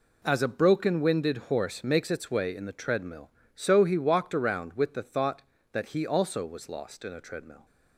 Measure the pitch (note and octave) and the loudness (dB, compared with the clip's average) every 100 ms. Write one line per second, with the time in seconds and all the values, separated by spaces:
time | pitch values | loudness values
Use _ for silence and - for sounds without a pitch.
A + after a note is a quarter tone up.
0 | _ _ - C#3 C3 - E3+ G3 G3+ E3+ | _ _ -2 0 0 4 6 6 2 2
1 | D3+ D#3+ D3+ B2+ - C3 F#2 - A#2+ D#3 | 2 2 0 -4 -2 0 0 -4 0 0
2 | - B2+ - A#2 F#2 F#2 G2 - - A2+ | 0 -6 -2 -2 -2 -6 -10 -8 -4 -4
3 | F2+ D#2+ C#2+ _ _ - - G3 F3+ F3 | -4 -14 -18 _ _ -8 4 6 6 2
4 | C#3 F3 F3 D#3+ A#2+ F#2+ E2+ G2 D3 B2+ | 2 2 0 -2 0 -2 -6 -2 -2 -2
5 | - C#3 C#3 - _ _ _ A2 - D3+ | -4 -2 -2 -4 _ _ _ -8 -4 -6
6 | D3+ D#3 F#3+ - E2 E2 - D#2+ D2 - | -2 0 0 -4 -8 -10 -12 -12 -12 -12
7 | G2+ E2+ - E2+ D#2 D2 _ _ _ | -12 -12 -12 -14 -14 -20 _ _ _